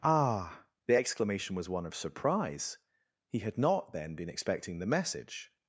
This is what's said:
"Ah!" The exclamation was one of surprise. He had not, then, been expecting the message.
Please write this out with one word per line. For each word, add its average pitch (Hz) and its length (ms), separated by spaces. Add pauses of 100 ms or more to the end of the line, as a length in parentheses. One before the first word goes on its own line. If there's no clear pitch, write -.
"Ah!" 127 600 (220)
The 120 80
exclamation 104 600
was 90 140
one 90 160
of 82 80
surprise. 98 840 (500)
He 117 120
had 104 180
not, 151 360
then, 80 220
been 85 140
expecting 87 500
the 90 60
message. 135 680 (160)